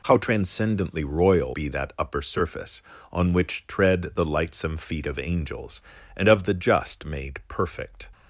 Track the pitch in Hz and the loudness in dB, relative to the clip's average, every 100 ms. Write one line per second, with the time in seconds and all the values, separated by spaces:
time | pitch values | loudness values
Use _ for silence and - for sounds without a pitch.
0 | - 123 - 110 95 - 110 101 87 82 | 6 4 4 0 2 0 0 0 -2 -4
1 | 71 76 92 90 64 67 76 69 69 - | -2 4 6 4 2 -4 -4 -4 -6 -6
2 | 67 71 - - 87 - - - - - | -4 -4 -4 -2 -2 -4 -12 -14 -18 -20
3 | - 87 90 90 90 - - - 95 92 | -8 0 2 2 0 -4 -6 2 4 4
4 | 87 - 80 78 85 - 80 78 - 80 | 0 -2 0 0 -2 -4 -4 -6 -6 -6
5 | 73 67 69 87 73 - - - - - | -6 -6 -4 -4 -4 -8 -12 -14 -16 -20
6 | - - 98 107 92 92 120 95 - - | -20 2 6 6 4 0 2 2 0 -8
7 | 78 71 69 67 - - 90 - - - | -6 -8 -8 -12 -10 -4 -4 -6 -14 -14
8 | - - | -20 -20